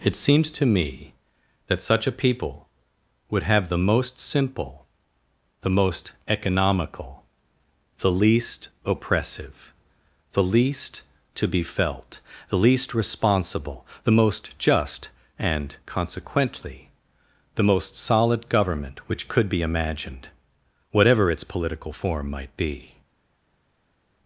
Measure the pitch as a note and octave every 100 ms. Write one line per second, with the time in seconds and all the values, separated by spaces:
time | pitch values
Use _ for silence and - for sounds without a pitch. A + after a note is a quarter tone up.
0 | - - - D3 D#3 - C3+ G2 D2 C2+
1 | D2 _ _ _ _ _ _ F#2 - A2+
2 | - - B2+ A#2+ D2 C#2+ _ _ _ _
3 | _ _ _ G#2 D#2+ G#2+ F2 F2 F#2+ A2+
4 | B2 - - D3 C3+ - C2+ - _ _
5 | _ _ _ _ _ _ F#2+ F#2+ F#2+ F2
6 | - - - G#2+ G2 F#2 F#2+ G2 D#2+ -
7 | C#2 C#2+ _ _ _ _ _ _ _ _
8 | F#2+ F#2 A2 A2+ - - - _ G2 F#2+
9 | - E2+ - - C2+ - - _ _ _
10 | _ _ _ - F#2 A2+ C3 C#3 - -
11 | _ _ _ - G2+ F2+ E2 - E2 C#2
12 | _ - - - - F2+ A#2 B2+ - A2+
13 | G2+ - A2 G2 F2+ E2 C#2+ C#2 - -
14 | - A2+ A2 - - - - A2+ C#2+ -
15 | - _ _ - G2+ D#2 C#2+ - - -
16 | F2 - - C#3+ C3 - - C#2 - _
17 | _ _ _ _ _ - G#2 F#2+ - -
18 | - A2 A#2 A#2 - A2+ F#2 D2+ C#2 -
19 | - F2+ - - G2+ F2 E2 E2 D#2+ D#2+
20 | - C2 - _ _ _ _ _ _ G#2
21 | G#2+ A#2 F#2 D#2+ - F#2+ E2 D#2+ D#2+ D2+
22 | F#2+ D#2 C#2+ C#2+ C#2+ - E2 C2+ - _
23 | _ _ _ _ _ _ _ _ _ _
24 | _ _